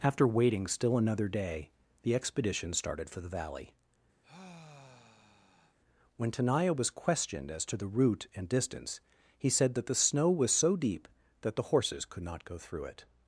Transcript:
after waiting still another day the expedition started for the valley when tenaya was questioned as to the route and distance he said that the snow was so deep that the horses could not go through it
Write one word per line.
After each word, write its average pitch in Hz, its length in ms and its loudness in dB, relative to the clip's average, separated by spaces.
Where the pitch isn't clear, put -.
after 139 240 4
waiting 113 380 4
still 120 320 2
another 110 300 2
day 90 420 -4
the 117 140 0
expedition 101 580 -2
started 78 340 -4
for - 140 -10
the 87 80 -10
valley 78 460 -8
when 117 120 2
tenaya 139 420 2
was 127 200 0
questioned 76 580 -2
as 80 160 -6
to - 100 -6
the 101 120 -6
route 113 480 2
and 92 120 -6
distance 64 520 -4
he 135 140 0
said 127 240 2
that 120 140 -4
the 131 80 -2
snow 151 340 4
was 151 220 4
so 180 240 4
deep 127 320 -2
that 110 140 -2
the - 180 -2
horses 117 320 2
could - 180 -10
not 85 200 -8
go 85 160 -12
through 76 240 -8
it - 220 -12